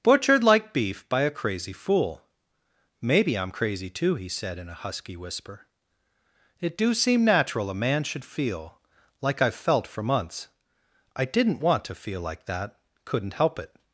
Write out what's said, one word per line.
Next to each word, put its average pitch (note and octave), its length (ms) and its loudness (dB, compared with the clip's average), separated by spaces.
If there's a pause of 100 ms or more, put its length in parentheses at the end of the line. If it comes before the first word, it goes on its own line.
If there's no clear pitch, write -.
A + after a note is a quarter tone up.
Butchered C4+ 400 6
like A3 300 4
beef G2+ 360 -2
by C3 120 2
a D3 100 2
crazy G2 420 -6
fool. C#3+ 500 -2 (760)
Maybe C#3 360 2
I'm F#2+ 140 -4
crazy F#2+ 400 -4
too," F3 260 0
he F#2+ 120 -8
said F2+ 300 -8
in F2 100 -12
a E2+ 60 -14
husky F#2 420 -10
whisper. F2 500 -12 (960)
"It E3+ 180 -6
do A3+ 160 2
seem A#3+ 300 2
natural C#3+ 460 2
a F#2+ 40 -4
man C3 300 0
should - 200 -8
feel F2+ 560 -6 (400)
like C#3 220 0
I've A#2+ 120 4
felt C#3 320 0
for - 160 -10
months. A2 460 -4 (680)
I C3 80 -2
didn't G#3+ 360 0
want D3 260 2
to F#2 80 -10
feel F#2+ 260 -8
like D#2+ 260 -8
that. F#2+ 320 -6 (260)
Couldn't G2+ 300 -4
help D#3 240 0
it. - 180 -12 (180)